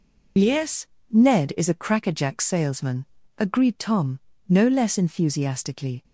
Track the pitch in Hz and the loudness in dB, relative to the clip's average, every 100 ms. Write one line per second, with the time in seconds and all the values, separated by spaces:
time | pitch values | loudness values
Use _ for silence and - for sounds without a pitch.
0 | _ _ _ 196 202 294 311 - - - | _ _ _ 2 2 0 -4 -8 -10 -20
1 | _ 220 262 220 139 - 175 165 - 220 | _ 4 6 4 0 -2 -2 -2 0 0
2 | 196 156 139 - - 180 147 135 135 127 | 0 -2 -4 -4 -2 0 -2 -2 -4 -6
3 | - - - _ 185 247 262 - - 214 | -8 -20 -20 _ -2 2 0 0 -2 -2
4 | 139 131 - _ - 180 240 262 226 - | -2 -6 -14 _ 0 2 4 2 0 0
5 | 175 - 160 143 139 131 - 135 135 127 | -2 0 -2 -2 -4 -4 -8 -8 -8 -10
6 | _ | _